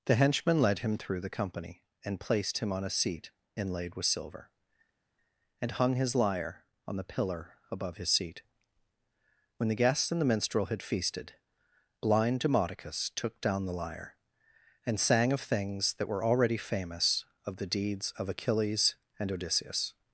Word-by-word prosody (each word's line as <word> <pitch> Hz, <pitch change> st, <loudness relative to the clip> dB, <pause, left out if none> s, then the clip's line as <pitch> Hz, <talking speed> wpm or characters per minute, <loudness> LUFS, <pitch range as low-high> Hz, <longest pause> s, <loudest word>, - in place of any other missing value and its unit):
The 130 Hz, -, +5 dB
henchman 140 Hz, +5 st, +4 dB
led 100 Hz, -6 st, +4 dB
him 110 Hz, -3 st, -1 dB
through 95 Hz, -3 st, -5 dB
the 95 Hz, -, -6 dB
company, 90 Hz, -3 st, -6 dB, 0.2 s
and 100 Hz, -2 st, -5 dB
placed 105 Hz, -5 st, 0 dB
him 105 Hz, -3 st, -2 dB
on 95 Hz, 0 st, -3 dB
a 95 Hz, -, -4 dB
seat -, -, 0 dB, 0.3 s
inlaid 90 Hz, -3 st, -5 dB
with -, -, +1 dB
silver, -, -, -2 dB, 1.1 s
and -, -, -3 dB
hung 125 Hz, 0 st, +2 dB
his 130 Hz, 0 st, +1 dB
lyre 100 Hz, -8 st, 0 dB, 0.2 s
on 100 Hz, -, -5 dB
the 95 Hz, -, -7 dB
pillar 90 Hz, -4 st, -4 dB
above -, -, -6 dB
his -, -, -2 dB
seat. -, -, +2 dB, 1.1 s
When 115 Hz, -2 st, 0 dB
the 110 Hz, +2 st, 0 dB
guests 130 Hz, +7 st, +4 dB
and 170 Hz, -1 st, 0 dB
the -, -, +3 dB
minstrel 110 Hz, -4 st, +2 dB
had -, -, -5 dB
feasted, -, -, -3 dB, 0.7 s
blind 110 Hz, +3 st, +3 dB
Demodocus 120 Hz, -, 0 dB
took -, -, -4 dB
down 95 Hz, -2 st, 0 dB
the 90 Hz, -, -4 dB
lyre 85 Hz, -2 st, -8 dB, 0.7 s
and 110 Hz, -4 st, -1 dB
sang 120 Hz, +1 st, +5 dB
of 140 Hz, -, +1 dB
things 100 Hz, -5 st, 0 dB
that -, -, -4 dB
were -, -, -2 dB
already 115 Hz, 0 st, +4 dB
famous 90 Hz, -4 st, +1 dB, 0.2 s
of 100 Hz, -2 st, -7 dB
the 100 Hz, -, -5 dB
deeds 100 Hz, +1 st, -2 dB
of 95 Hz, 0 st, -4 dB
Achilles 110 Hz, 0 st, +2 dB, 0.2 s
and 100 Hz, -2 st, -3 dB
Odysseus. 90 Hz, -3 st, 0 dB
105 Hz, 165 wpm, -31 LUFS, 95-120 Hz, 1.1 s, The